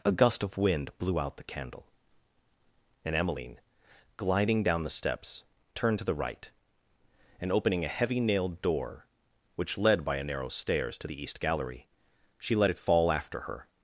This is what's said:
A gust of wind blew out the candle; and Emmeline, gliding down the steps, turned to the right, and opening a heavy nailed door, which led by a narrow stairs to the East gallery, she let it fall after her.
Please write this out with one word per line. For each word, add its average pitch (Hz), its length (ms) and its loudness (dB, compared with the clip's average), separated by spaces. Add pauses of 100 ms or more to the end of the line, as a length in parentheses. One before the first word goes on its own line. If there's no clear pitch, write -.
A 101 80 4
gust 117 300 4
of - 160 -4
wind 87 400 2
blew 90 220 -2
out 71 180 -6
the - 60 -18
candle; - 420 -10 (1200)
and 78 100 -2
Emmeline, 71 440 -2 (580)
gliding 104 460 2
down 85 200 2
the 76 60 -6
steps, - 540 -4 (320)
turned 113 240 0
to 107 80 -6
the 87 100 0
right, 64 340 -6 (920)
and 92 100 -2
opening 95 320 2
a 82 60 -2
heavy 123 320 0
nailed 95 400 0
door, 71 460 -2 (500)
which - 200 -4
led 101 280 4
by 71 100 0
a 69 80 -4
narrow 69 240 -4
stairs 65 520 -2
to - 100 -8
the 71 120 -8
East 71 200 -8
gallery, 69 480 -2 (500)
she - 180 -2
let 101 160 6
it 90 100 0
fall 85 340 4
after - 280 -4
her. - 280 -10 (160)